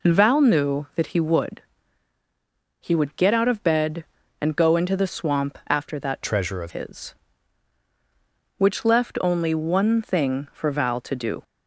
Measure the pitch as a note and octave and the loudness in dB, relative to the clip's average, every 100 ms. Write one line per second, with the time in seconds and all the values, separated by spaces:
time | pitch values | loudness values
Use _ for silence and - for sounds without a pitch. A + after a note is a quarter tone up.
0 | F3 E3+ G#3+ C#4+ C4+ D#3+ C#3+ C#3 C#3 - | 4 4 4 4 4 4 2 -2 -4 -4
1 | D#3+ F3 D#3 D#3+ A#2 - _ _ _ _ | -2 0 2 0 0 -10 _ _ _ _
2 | _ _ _ _ _ _ _ _ - E3+ | _ _ _ _ _ _ _ _ -4 -2
3 | D3 - F#3 A3+ A#3 A3+ F3 D#3 D#3 D#3+ | -2 0 0 2 0 0 0 0 -2 -6
4 | - _ _ _ D3+ D3+ D#3+ E3+ F3+ F#3+ | -14 _ _ _ -4 2 2 2 0 -2
5 | F#3+ - D#3 C#3+ C#3 - - D3+ - D3 | -4 -4 -2 -2 -2 -8 -4 -4 -4 -8
6 | C3+ C3+ - G#2 F#2 F#2 E2+ - - - | -6 -8 -4 -2 -2 -6 -8 -10 -12 -14
7 | - _ _ _ _ _ _ _ _ _ | -18 _ _ _ _ _ _ _ _ _
8 | _ _ _ _ _ _ G3 - A3+ A#3 | _ _ _ _ _ _ 0 2 2 2
9 | B3 - F3+ F3 E3 D#3+ D#3+ F#3 G#3 A3+ | 0 -4 -2 0 0 -2 0 0 2 0
10 | - F3+ C#3 C3 C#3+ - D3+ C#3+ B2 A#2+ | 0 0 0 -2 -6 -6 -4 -2 -2 -4
11 | - B2+ A2+ E2+ _ _ | -6 -4 -4 -6 _ _